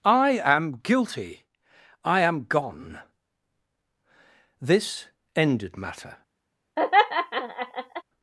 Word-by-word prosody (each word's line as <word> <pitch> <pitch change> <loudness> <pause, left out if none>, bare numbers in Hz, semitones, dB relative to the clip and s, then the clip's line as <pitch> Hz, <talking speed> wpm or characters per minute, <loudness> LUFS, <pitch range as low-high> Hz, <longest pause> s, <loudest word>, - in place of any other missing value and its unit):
I 255 +4 +5
am 145 -3 +2
guilty!! 235 - -2 0.6
I 180 +2 +3
am 165 -6 +1
gone!!!" - - -4 1.6
This 195 - 0 0.3
ended 130 - 0
matter. - - -12
170 Hz, 65 wpm, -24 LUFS, 140-215 Hz, 1.6 s, I